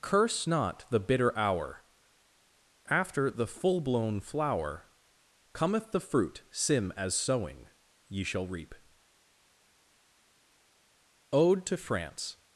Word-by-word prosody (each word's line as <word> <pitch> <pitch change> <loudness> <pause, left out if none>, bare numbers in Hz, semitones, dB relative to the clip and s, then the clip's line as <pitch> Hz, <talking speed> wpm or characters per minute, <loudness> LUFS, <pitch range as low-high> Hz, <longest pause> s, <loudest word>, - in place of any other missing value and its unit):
Curse 220 -1 +3
not 165 -3 -1
the 115 -3 +3
bitter 120 +4 +3
hour! 100 -5 -1 1.0
After 175 -7 +2
the 115 -1 -2
full 180 - +1
blown 115 -7 0
flower 140 +7 -3 0.6
Cometh 220 +7 0
the 190 - +1
fruit; - - -1
sim 95 -2 +2
as 95 -1 -2
sowing 125 +3 -1 0.4
ye 95 -1 -5
shall 90 0 -3
reap. 85 -5 -10 2.6
ODE 180 +6 +6
TO 185 - -1
FRANCE. 85 - -5
130 Hz, 105 wpm, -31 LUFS, -, 2.6 s, ODE